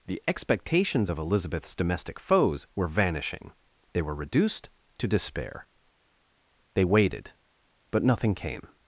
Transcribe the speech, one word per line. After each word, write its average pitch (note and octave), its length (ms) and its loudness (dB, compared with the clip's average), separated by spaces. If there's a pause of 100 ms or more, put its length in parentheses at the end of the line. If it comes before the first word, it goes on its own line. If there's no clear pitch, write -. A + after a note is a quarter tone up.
The F#2 200 -6
expectations C3+ 840 0
of D#2+ 100 -2
Elizabeth's E2+ 560 -2
domestic F2 440 -2
foes A#2 560 2
were F#2 120 -2
vanishing, E2 680 -2 (400)
they F2+ 80 0
were D2+ 140 -4
reduced A#2+ 540 0 (300)
to A#2+ 80 -2
despair. - 600 -2 (1080)
They F#2+ 100 4
waited, G2 480 2 (580)
but G2+ 140 2
nothing A2+ 300 4
came. - 340 -8 (200)